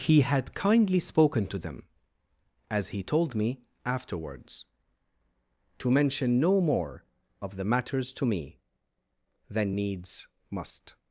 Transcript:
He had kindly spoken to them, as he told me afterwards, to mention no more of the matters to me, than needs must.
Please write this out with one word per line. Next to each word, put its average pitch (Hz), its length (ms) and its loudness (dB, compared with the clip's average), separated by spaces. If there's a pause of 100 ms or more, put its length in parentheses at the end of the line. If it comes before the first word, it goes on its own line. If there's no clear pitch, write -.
He 156 200 6
had 135 340 0
kindly 196 440 4
spoken 147 460 2
to 95 140 -6
them, 76 240 -8 (880)
as 104 160 0
he 98 160 -4
told 151 320 0
me 113 260 -2 (240)
afterwards, 80 800 -6 (1120)
to 123 140 0
mention 131 480 2
no 185 200 4
more 95 440 0 (380)
of 98 160 -8
the 95 80 -4
matters 123 480 0
to - 120 -2
me, 87 360 -2 (880)
than 101 260 -2
needs 98 540 -4 (220)
must. - 460 -8 (140)